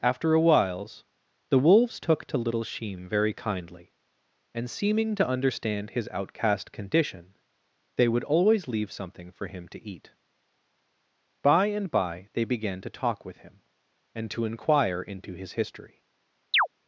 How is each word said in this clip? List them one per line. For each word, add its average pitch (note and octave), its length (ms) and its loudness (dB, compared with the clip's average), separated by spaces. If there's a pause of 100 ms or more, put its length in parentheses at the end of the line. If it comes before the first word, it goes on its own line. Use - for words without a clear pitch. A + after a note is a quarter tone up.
After B2+ 320 2
a D#3+ 80 6
whiles, G#2+ 640 2 (460)
the C3 100 6
wolves G3+ 400 6
took - 280 0
to - 120 -2
little A#2 260 0
Sheem F#2+ 420 -8
very G#2+ 280 2
kindly, F2+ 580 -6 (600)
and A#2+ 160 -4
seeming G#3+ 460 0
to F#3+ 120 2
understand B2+ 640 -2
his A2 200 -4
outcast G2 640 -2
condition, F#2+ 640 -4 (600)
they A#2+ 120 4
would A#2+ 160 0
always F#3 420 2
leave G#2+ 240 -4
something F2+ 400 -12
for F#2+ 180 -10
him F2+ 200 -10
to - 160 -14
eat. F#2+ 300 -14 (1300)
By E3 240 6
and G#3 240 -4
by F#2 420 -2
they A#2 140 0
began G#2 360 -4
to A#2 80 -10
talk - 360 -4
with F#2+ 120 -12
him, F#2 240 -20 (520)
and A2+ 160 -6
to A#2 160 -2
inquire A2 560 2
into F#2+ 320 -10
his F2+ 200 -10
history. - 440 -4 (880)